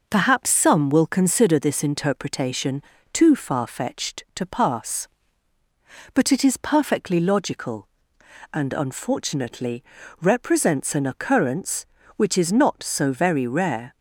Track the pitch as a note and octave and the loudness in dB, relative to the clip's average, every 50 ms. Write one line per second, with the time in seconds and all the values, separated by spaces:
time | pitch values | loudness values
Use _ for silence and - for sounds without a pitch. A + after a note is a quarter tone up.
0 | _ _ - G3+ E3 A#3+ C4 - - - - - - D#4+ C4 D#3+ D3 C#3 C#3+ D#3+ | _ _ 0 2 4 4 2 2 2 -2 0 2 4 4 4 4 4 4 4 4
1 | D#3+ - - F#3 F#3 F3 - - A#3+ F#3 E3 C#3+ - D3 C#3 - - C#3+ D3 - | 4 2 2 0 2 2 4 2 4 4 4 2 2 0 -2 -2 -2 -2 -4 -2
2 | - D3 C3 _ - C#3+ - - C3+ B2+ B2 - - C#3+ C3 C#3+ _ - _ _ | -2 -2 -4 _ -6 -8 -6 -4 -4 -4 -4 -4 -4 -4 -6 -6 _ -16 _ _
3 | _ _ - - E4 E4 C#4 - - - C#3+ B2 A#2 - - - C3 - - - | _ _ 0 4 6 6 6 4 0 -4 -2 -2 -2 -4 -6 -8 -8 -8 -6 -8
4 | - - - - - _ _ - F#3+ - - - A#3 E3 B2 A2+ - - - - | -10 -10 -10 -14 -20 _ _ -10 -8 -8 0 0 0 0 0 -2 -6 -8 -8 -8
5 | - _ _ _ _ _ _ _ _ _ _ _ _ _ _ _ _ _ - - | -10 _ _ _ _ _ _ _ _ _ _ _ _ _ _ _ _ _ -20 -20
6 | - - _ C#4 B3 - C#4 B3 - C4+ - - - - D4 D4+ - - - C#3 | -20 -2 _ 0 2 2 0 2 2 0 0 0 -4 0 0 0 2 0 -4 -4
7 | - - F3+ E3+ E3+ F#3 G3+ G3+ F3+ - B2+ - - B2+ A2+ G#2+ - _ _ _ | -2 -2 -2 0 2 2 0 -2 -2 -6 -10 -8 -8 -10 -10 -10 -12 _ _ _
8 | _ _ _ _ _ _ - - - _ - D#3 C#3+ C3 - - D3 C3 - - | _ _ _ _ _ _ -20 -20 -20 _ -6 -4 -4 -4 -2 -4 -4 -4 -6 -8
9 | - - C4 - - - - C#3 B2 A#2 - - B2+ A#2+ A#2+ A#2+ _ _ - - | -4 -4 -4 -4 -4 -6 -4 -4 -6 -6 -8 -8 -6 -6 -6 -8 _ _ -20 -20
10 | - - - _ D#3+ F#3 A#3+ B3 - - E4+ D#4+ - F#3+ D#3 C3+ - - - D3 | -20 -20 -16 _ 0 2 2 2 2 0 0 2 2 2 2 0 -2 -2 -2 -2
11 | C#3 C3+ B2+ _ - - F3+ - D#3+ B2 B2+ F#3 F#3+ - - - - _ _ _ | -2 -2 -6 _ -2 0 2 2 2 0 -2 -4 -6 -6 -8 -8 -10 _ _ _
12 | _ - - - A3 F#3+ - F#3+ F3 D#3+ G3+ B3 D4 - - _ - - - - | _ -20 -2 -2 -2 0 2 0 0 2 2 4 2 2 0 _ -10 -8 -4 -2
13 | D3+ C#3 C3 B2 E3+ F#3 E3 C#3 B2+ A#2+ B2 E3 F#3+ F3 B2 A2 A#2+ C3 _ _ | -2 -2 0 0 0 0 0 0 -2 -2 -2 -2 -2 -2 -2 -4 -8 -12 _ _